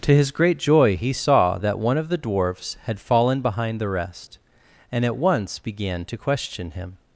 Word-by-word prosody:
To 145 - +5
his 145 -1 +4
great 170 +3 +2
joy 145 -10 +5
he 125 +6 -2
saw 110 -10 +3
that 105 +2 -2
one 120 +5 0
of 155 0 -3
the 175 - 0
dwarfs 95 - -3
had 110 -4 -5
fallen 125 +3 +2
behind 115 -2 -3
the 105 - -2
rest, 90 -2 -7 0.5
and 120 -1 -1
at 120 -1 -1
once 160 - 0
began 100 -5 -6
to 115 - -9
question 120 - -4
him. 95 0 -12
115 Hz, 195 wpm, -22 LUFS, 95-135 Hz, 0.5 s, To